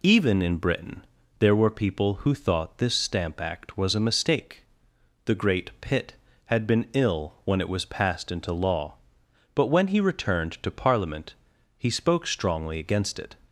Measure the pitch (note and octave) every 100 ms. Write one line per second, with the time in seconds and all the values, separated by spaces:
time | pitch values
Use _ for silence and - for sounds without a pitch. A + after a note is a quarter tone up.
0 | F#3 A3+ C#3+ G2 F2 E2 E2+ - F2+ -
1 | - _ _ _ G#2+ G#2 A2 - G2+ -
2 | G2+ G2 C#3+ C#3 - E2+ E2 - B2 -
3 | - G#2 E2 - D#2+ E2 - - F#2+ G#2+
4 | A2+ - - C#3+ - - _ _ _ _
5 | _ _ - G2 G2+ F#2 - - - C3+
6 | - - _ _ - A#2 A2 A#2 A#2+ C3+
7 | B2 D#2+ D#2 - - F#2+ F2+ F#2 - -
8 | G2 F2 - F2 F2 F2 F#2+ E2+ D2 -
9 | _ _ _ _ _ - B2+ E3 F#3+ G#3
10 | F#3+ - - F2 E2+ - - - C3 A#2+
11 | E2+ D2+ - - _ _ _ _ A#2+ -
12 | - E3+ - - G2 D#2+ D#2+ D#2+ D#2+ G2+
13 | G2+ - D#2+ - _